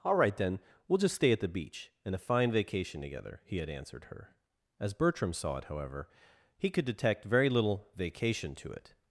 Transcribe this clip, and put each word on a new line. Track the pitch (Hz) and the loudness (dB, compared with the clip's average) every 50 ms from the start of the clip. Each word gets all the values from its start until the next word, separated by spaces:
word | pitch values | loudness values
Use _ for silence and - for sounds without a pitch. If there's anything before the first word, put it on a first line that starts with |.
| - | 2
"All | 185 202 | 2 6
right, | 180 139 104 101 | 6 6 4 4
then, | - 101 92 92 98 _ - - _ _ | 2 0 0 0 -2 _ -16 -20 _ _
we'll | - 175 | 0 2
just | 196 196 180 - | 4 4 2 2
stay | - 147 131 | 4 6 4
at | 113 - | 6 4
the | - | 2
beach, | 87 85 95 76 - - - - - _ _ _ | -4 -2 -4 -6 -6 -12 -16 -16 -16 _ _ _
and | 101 92 | -4 -4
a | 90 | -4
fine | - - 120 123 123 120 | -2 0 2 2 2 4
vacation | 110 110 101 - - 95 87 - - 76 | 2 2 0 0 -2 -4 -4 -4 -6 -10
together," | 71 71 71 64 50 50 - - _ | -8 -8 -10 -10 -10 -12 -14 -14 _
he | - 101 | -6 -4
had | 87 80 76 | -4 -4 -4
answered | 73 67 - - - 60 - | -8 -10 -10 -12 -14 -16 -16
her. | - - - - - _ _ _ _ _ _ _ _ _ _ | -14 -16 -16 -16 -20 _ _ _ _ _ _ _ _ _ _
As | - 104 104 | -6 -6 -2
Bertram | - 160 175 165 - - 90 82 | 2 0 0 2 0 -4 -2 -2
saw | - - 80 69 | -4 -4 -4 -4
it, | 67 - | -4 -6
however, | - 76 76 71 65 67 71 76 _ _ - - - _ _ _ _ _ | -6 -6 -6 -6 -6 -8 -10 -10 _ _ -20 -20 -20 _ _ _ _ _
he | _ - 196 | _ -4 -2
could | 185 180 143 | 0 0 -2
detect | 127 107 - - 113 104 - - | -2 -4 0 2 2 2 0 0
very | 101 113 123 135 139 | 2 2 4 4 4
little | 123 120 110 104 101 98 - _ _ | 4 4 4 2 0 -2 -6 _ _
"vacation" | - 90 82 - - 117 117 113 - - 76 67 | -4 -4 -4 -4 -2 0 0 0 0 -4 -8 -10
to | - - 65 | -10 -10 -12
it. | 50 - _ - _ _ _ _ | -12 -12 _ -18 _ _ _ _